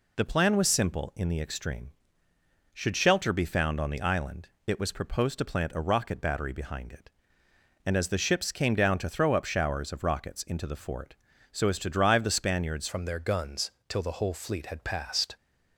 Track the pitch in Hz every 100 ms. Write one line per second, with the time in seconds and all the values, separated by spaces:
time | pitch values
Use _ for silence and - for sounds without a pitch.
0 | _ - 110 160 190 202 185 - 95 80
1 | 71 - 85 82 76 - - 60 62 -
2 | _ _ _ _ _ _ _ - 113 101
3 | 175 190 - 95 85 90 80 76 73 73
4 | 87 92 69 69 - _ - 98 98 -
5 | 95 - 127 - 120 95 80 - 80 113
6 | - 65 82 69 69 65 69 69 60 -
7 | - _ _ _ _ _ _ _ - 196
8 | 180 95 - 175 - - 131 104 98 92
9 | 85 - 156 110 - 95 76 71 71 73
10 | 87 71 - - - 85 73 73 - 64
11 | - - _ _ _ - 107 92 95 95
12 | 98 117 107 - 101 90 82 78 - 95
13 | 87 85 82 98 71 71 - _ _ 104
14 | 87 - 101 87 - 92 - 82 - 90
15 | - - - - _ _ _